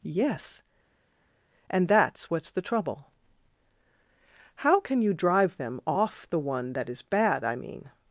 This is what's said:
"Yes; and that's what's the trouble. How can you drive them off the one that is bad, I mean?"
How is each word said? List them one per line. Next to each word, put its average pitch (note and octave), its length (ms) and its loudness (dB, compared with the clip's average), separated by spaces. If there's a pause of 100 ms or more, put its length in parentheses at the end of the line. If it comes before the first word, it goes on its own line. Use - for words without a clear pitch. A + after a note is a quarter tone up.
"Yes; F#3+ 600 -4 (1080)
and F3+ 200 2
that's G3+ 400 2
what's E3 200 -4
the F#3 120 -4
trouble. D#3+ 480 -4 (1500)
How E4+ 240 4
can C4+ 220 0
you G#3 100 4
drive F3+ 460 2
them B2 280 -6
off F#3 440 -2
the E3 100 0
one C3 320 -4
that B2+ 160 -4
is B2 140 -10
bad, G3 420 0
I A#2 120 -2
mean?" - 340 -12 (200)